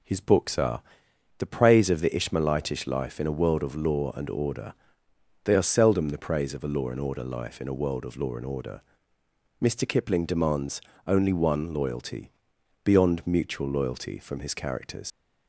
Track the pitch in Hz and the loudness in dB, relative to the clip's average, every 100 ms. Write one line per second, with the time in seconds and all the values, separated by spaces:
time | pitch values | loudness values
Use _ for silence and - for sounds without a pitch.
0 | _ 95 - 98 - - 64 58 _ - | _ -6 4 4 4 -2 -2 -4 _ -20
1 | _ _ _ _ 95 - 117 113 92 80 | _ _ _ _ -10 6 8 8 6 2
2 | 82 - - 82 76 76 - 71 - 65 | 0 -2 -2 0 0 -2 -4 -8 -4 -4
3 | 65 - 78 76 85 78 71 73 78 73 | -6 -4 -4 2 2 2 -2 -2 0 0
4 | 71 - 71 50 73 64 53 - _ _ | -2 -6 -6 -4 -4 -6 -12 -16 _ _
5 | _ _ _ _ - 98 - - 113 92 | _ _ _ _ 2 2 2 4 4 4
6 | 78 73 - 78 69 67 73 71 62 64 | -2 -6 -4 -4 -4 -6 -4 -4 -4 -4
7 | 71 65 64 62 57 - 65 65 71 65 | -6 -6 -8 -8 -10 -10 -10 -6 -4 -4
8 | 62 64 67 58 65 67 58 50 _ _ | -8 -6 -6 -6 -8 -8 -10 -14 _ _
9 | _ _ _ _ _ _ 117 - 135 127 | _ _ _ _ _ _ -2 0 -2 -2
10 | 113 90 82 85 80 73 69 - - _ | 0 -2 0 0 0 0 -4 -10 -14 _
11 | - 98 98 90 80 76 82 76 67 60 | 0 2 2 2 2 0 -2 -4 -4 -4
12 | - 53 - _ _ _ _ _ - 98 | -10 -12 -14 _ _ _ _ _ 6 6
13 | 90 85 - 87 - - 69 69 65 64 | 6 2 2 0 0 -4 -2 0 -2 -4
14 | - 50 - 69 71 - 71 60 - - | -10 -12 -10 -8 -8 -6 -6 -6 -8 -14
15 | - _ _ _ | -14 _ _ _